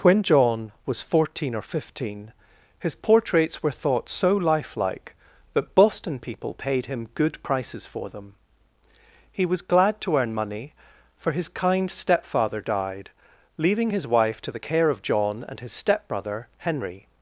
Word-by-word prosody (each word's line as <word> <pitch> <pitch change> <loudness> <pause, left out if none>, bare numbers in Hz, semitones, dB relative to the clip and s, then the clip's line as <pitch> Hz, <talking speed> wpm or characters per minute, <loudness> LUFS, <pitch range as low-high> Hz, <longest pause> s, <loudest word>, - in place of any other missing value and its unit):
When 190 +3 +7
John 120 - +4 0.2
was 130 -4 0
fourteen 155 -4 0
or 110 - -3
fifteen, 110 -9 -7 0.5
his - - -3
portraits 215 -8 +3
were 150 -4 -1
thought 135 -6 -1
so 185 +2 +3
lifelike 155 - -1 0.4
that - - -2
Boston 190 -6 +5
people 120 -1 -8
paid 135 -2 -2
him 115 -5 -6
good 155 +3 0
prices 130 -3 -3
for - - -8
them. 100 -1 -15 1.0
He 185 - 0
was 180 0 +1
glad 185 +4 +3
to 165 -7 +1
earn 120 -4 0
money, 110 +5 -5 0.5
for 165 - -1
his 175 +1 0
kind 185 0 0
stepfather 110 - +1
died, 95 -2 -4 0.5
leaving 210 +8 +2
his 200 - -2
wife 110 -2 +3
to - - -6
the 115 - -10
care 160 +1 +3
of 130 -10 -1
John 105 +3 0
and - - -11
his 120 0 -7
stepbrother, 105 +3 0
Henry. 135 - -5
135 Hz, 155 wpm, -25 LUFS, 110-175 Hz, 1.0 s, When